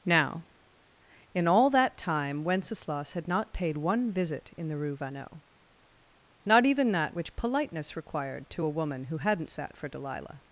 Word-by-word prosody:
Now, 165 -1 +4 0.9
in 175 -2 +1
all 225 +11 +8
that 260 -2 +4
time 150 -3 -2
Wenceslas 170 -5 -2
had 170 -2 -6
not 185 +5 -1
paid 165 -4 -2
one 210 +10 +1
visit 175 -7 -3
in 165 -1 -6
the 155 -1 -4
Rue 145 -1 -4
Vanneau, 140 +3 -10 1.0
not 225 +4 +8
even 275 -3 +4
that 165 -4 0
which 170 -1 -6
politeness 235 - -2
required 145 -4 -6
to 165 - -3
a 155 - +1
woman 145 -4 -4
who 160 +3 -5
hadn't 205 -4 0
sat - - -7
for - - -8
Delilah. - - -9
165 Hz, 165 wpm, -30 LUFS, 150-205 Hz, 1.0 s, all